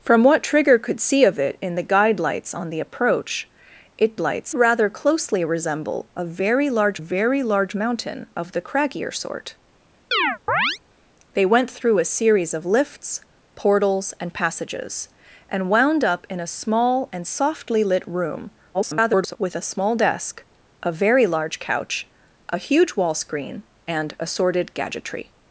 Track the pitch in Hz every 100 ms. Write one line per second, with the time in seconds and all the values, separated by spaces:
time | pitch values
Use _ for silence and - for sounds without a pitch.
0 | - 233 247 302 - 294 294 233 226 233
1 | - 277 220 - 139 - 185 175 - 196
2 | 214 190 156 - - - 170 160 151 -
3 | 240 156 - - - _ - - - -
4 | 220 - 156 - - 269 233 233 208 214
5 | 294 320 - 196 160 165 160 151 151 71
6 | - - 175 170 190 254 285 226 208 190
7 | 165 185 226 277 247 202 196 196 226 233
8 | - - - - 175 175 - 269 294 165
9 | - - - - - - _ _ _ _
10 | _ - 784 - - 622 855 784 _ _
11 | _ _ _ - 190 233 254 - 240 202
12 | 165 - 226 214 165 160 170 220 285 -
13 | - - _ _ _ - 208 202 196 190
14 | 190 - 175 - 170 - - 175 - -
15 | - _ - - _ 196 185 214 277 320
16 | 220 175 - 180 170 - - 220 247 254
17 | 262 185 175 - 285 311 - 220 202 185
18 | - 175 165 - - _ _ 190 214 220
19 | 226 202 185 - 185 170 - - 196 226
20 | 190 - - - - _ _ _ 175 160
21 | 208 262 214 160 156 - - 123 - -
22 | - _ _ _ - 185 - 285 339 -
23 | 175 156 - 151 139 - - _ - 156
24 | 156 - 165 - 180 175 175 - - -
25 | - - - _ _